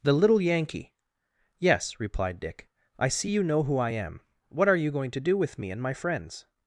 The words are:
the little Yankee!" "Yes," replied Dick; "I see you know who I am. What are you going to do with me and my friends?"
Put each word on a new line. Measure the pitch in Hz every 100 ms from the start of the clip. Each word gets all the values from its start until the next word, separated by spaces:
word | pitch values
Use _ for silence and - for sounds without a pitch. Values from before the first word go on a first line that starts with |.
the | 143
little | 143 214 220
Yankee!" | 175 170 156 - - _ _ _ _ _ _ _
"Yes," | 180 104 - -
replied | 107 - 92 92
Dick; | 80 - - _ _ -
"I | 131
see | - 202
you | 208
know | 175 151
who | 143 135
I | 117
am. | 113 87 - _ _ _
What | 143 196
are | 180
you | 151
going | 143 135
to | 135
do | 156 196
with | 160 -
me | 98
and | 101
my | 131
friends?" | 135 175 147 85 - _ _